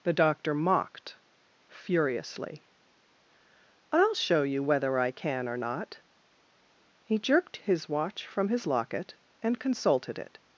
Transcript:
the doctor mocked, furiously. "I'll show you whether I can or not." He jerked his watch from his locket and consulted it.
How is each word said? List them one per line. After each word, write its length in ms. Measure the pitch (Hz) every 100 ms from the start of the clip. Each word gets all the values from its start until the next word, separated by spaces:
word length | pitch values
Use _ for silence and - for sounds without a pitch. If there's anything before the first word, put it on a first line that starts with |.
the 100 | 180
doctor 400 | 160 156 156 160
mocked, 640 | 147 170 175 - - - - _ _ _ _ _
furiously. 960 | - - 170 143 120 - - - 151 _ _ _ _ _ _ _ _ _ _ _ _ _
"I'll 220 | 311 415
show 300 | 427 - 165
you 200 | 139 139
whether 360 | 139 143 135 131
I 120 | 127
can 360 | - 160 131 123
or 100 | 120
not." 420 | 117 135 214 - _ _ _ _ _ _ _ _ _ _
He 140 | _ 220
jerked 400 | 233 294 - -
his 320 | - 170 -
watch 360 | 147 170 -
from 240 | - - 196
his 160 | 240
locket 500 | 175 127 113 107 180 - _ _
and 180 | 226 240
consulted 600 | 269 247 190 131 - -
it. 200 | - - _